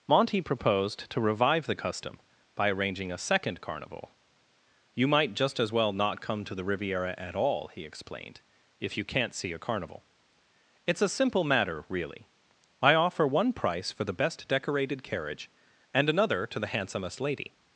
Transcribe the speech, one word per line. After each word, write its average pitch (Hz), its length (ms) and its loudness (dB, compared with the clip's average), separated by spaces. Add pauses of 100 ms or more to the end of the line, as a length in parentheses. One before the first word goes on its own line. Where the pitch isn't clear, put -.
Monty 196 340 6
proposed 107 720 0
to 127 100 0
revive 120 460 2
the 117 80 0
custom - 440 -6 (360)
by 104 160 2
arranging 95 400 -2
a 87 60 -4
second - 440 0
carnival. - 500 -10 (800)
"You 123 140 2
might 147 280 4
just 135 240 0
as 110 120 0
well 110 220 2
not 101 280 0
come 107 220 -4
to 98 120 -8
the 92 80 -4
Riviera 92 540 -2
at 90 180 -10
all," 110 320 0
he 87 180 -12
explained, - 560 -14 (380)
"if - 180 -4
you 107 80 -4
can't 120 280 -2
see 90 200 -6
a 82 60 -10
carnival. 92 440 -6 (840)
It's 175 160 2
a 190 60 2
simple 247 340 2
matter, 101 440 2
really. 85 400 -4 (540)
I 143 140 6
offer 165 320 2
one 185 260 2
price 90 380 -2
for - 120 -6
the 98 100 -2
best 135 340 -2
decorated 139 560 0
carriage 76 480 -6 (420)
and 143 160 4
another 156 380 2
to - 120 -6
the 104 140 -4
handsomest 98 480 -4
lady. 139 320 -6 (220)